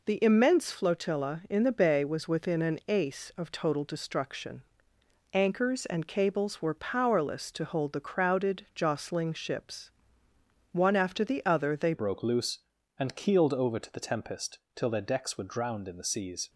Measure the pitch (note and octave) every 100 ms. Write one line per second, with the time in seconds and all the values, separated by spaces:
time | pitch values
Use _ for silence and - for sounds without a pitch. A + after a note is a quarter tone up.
0 | - G#3 A3+ A3 C4 F4 - - F3+ E3
1 | - D3+ C#3 D#3+ F#3+ G3+ B3+ A#3+ F3 C#3+
2 | C#3+ D#3+ - E3 F#3 E3 D#3+ D#3+ - G#3
3 | C#3+ - - - E3 - E3 D3 D3 D#3
4 | - D#3 C3+ - A#2+ B2 - _ _ _
5 | _ _ _ F#3+ G3 F#3+ B3 B3+ - E3+
6 | D#3 - G3 G3+ G3+ - D#3+ D3 - B3
7 | B3 G3+ D3 G#2+ - - D#3 E3 D3 C#3+
8 | - - F#3 F#3 G3 F#3 - - E3 D3
9 | - E3+ E3 D#3 - C3 - - - _
10 | _ _ _ _ _ _ _ F3 F#3 G3+
11 | F#3 - A3 C4+ F#3+ D#3+ C#3+ D3+ E3 E3
12 | G#2 F#2 A#2 A#2+ - - _ _ _ -
13 | C3 - - G3 D3+ C3 B2+ A2 - -
14 | - A#2 - F#2 - - _ - B2+ A2
15 | G2+ C3 - - F#2 A#2+ A#2+ G#2+ F#2+ F2
16 | - A2 F#2 F2 -